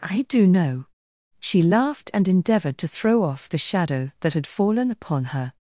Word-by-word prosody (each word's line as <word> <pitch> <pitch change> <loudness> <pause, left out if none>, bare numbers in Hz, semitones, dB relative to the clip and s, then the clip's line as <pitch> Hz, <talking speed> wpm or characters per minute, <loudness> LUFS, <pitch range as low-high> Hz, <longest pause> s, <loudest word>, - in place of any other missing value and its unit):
"I 210 +11 -3
do 230 -8 +4
know." 150 -9 +2 0.5
She 185 - +3
laughed 235 - +1
and 200 -3 +2
endeavored 185 - +1
to 170 - -3
throw 220 +6 +1
off 140 -6 -5
the 165 - -3
shadow 140 -6 -1
that 165 -2 -1
had 155 -3 -3
fallen 220 - 0
upon 150 - -4
her. 130 -1 -6
180 Hz, 175 wpm, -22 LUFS, 140-215 Hz, 0.5 s, do